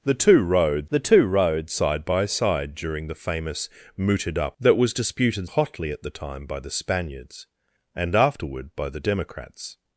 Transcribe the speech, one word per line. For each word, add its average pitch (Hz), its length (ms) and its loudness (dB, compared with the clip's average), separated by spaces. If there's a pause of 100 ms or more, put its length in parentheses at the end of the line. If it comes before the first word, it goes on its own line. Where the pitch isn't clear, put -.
The 135 120 2
two 175 260 8
rode 82 480 2
the 147 120 0
two 175 240 6
rode 85 440 2
side 76 380 -2
by 92 180 0
side 76 500 -2
during 78 320 -6
the 78 80 -8
famous 80 540 -6 (300)
mooted 95 400 0
up 73 200 -2
that 123 180 4
was 120 160 2
disputed 110 560 -4
hotly 87 460 -4
at 73 100 -8
the 73 80 -8
time 69 380 -12
by 67 120 -8
the 67 120 -12
Spaniards 82 720 -6 (500)
and 87 200 -2
afterward 71 600 0
by 71 140 -6
the 73 100 -10
Democrats. - 800 -6 (180)